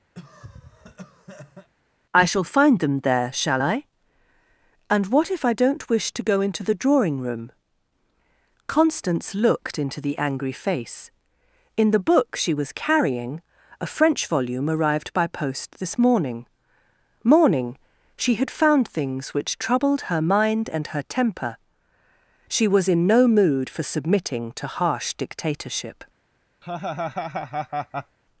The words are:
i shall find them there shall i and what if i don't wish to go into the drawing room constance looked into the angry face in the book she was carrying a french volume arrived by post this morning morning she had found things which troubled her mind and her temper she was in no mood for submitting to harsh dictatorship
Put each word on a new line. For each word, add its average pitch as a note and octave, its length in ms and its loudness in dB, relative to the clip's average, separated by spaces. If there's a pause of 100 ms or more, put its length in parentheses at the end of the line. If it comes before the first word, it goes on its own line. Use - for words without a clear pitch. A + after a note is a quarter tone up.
(2250)
i F3+ 100 8
shall F3+ 200 0
find C#4 340 4
them C#3+ 200 0
there B2 340 2
shall C3 300 0
i F#3 260 -2 (1040)
and G3+ 180 2
what D4 240 2
if F4+ 120 -4
i A#3+ 100 2
don't C4 360 0
wish A3+ 220 0
to - 100 -6
go G3 180 0
into G3 220 -2
the G#3 140 0
drawing G#3+ 440 2
room A#2+ 320 -6 (1160)
constance D4 680 0
looked G#3 440 0
into C#3+ 220 -4
the C#3+ 180 -4
angry C#3 340 -2
face - 580 -6 (680)
in A3 160 4
the G3+ 120 2
book E4+ 320 2
she - 180 -2
was C#3+ 180 -4
carrying C#3+ 680 -2 (380)
a - 60 -4
french - 420 0
volume C3 420 -2
arrived D#3 440 0
by E3+ 140 2
post - 520 -8
this - 180 -6
morning F3 480 0 (800)
morning G3 520 4 (400)
she A#3+ 200 0
had B3 160 -2
found D4+ 360 4
things C3+ 460 -4
which - 240 -4
troubled C#4 440 0
her D#3+ 200 -2
mind G#3+ 480 0
and D#3 180 -4
her D3 140 -4
temper F#3+ 560 -4 (880)
she A3 200 0
was F#3+ 200 4
in F3 200 4
no A#3+ 180 6
mood F3+ 420 4
for - 140 -8
submitting C#3 680 -2
to - 160 -10
harsh D3 460 -2
dictatorship - 880 -8 (2250)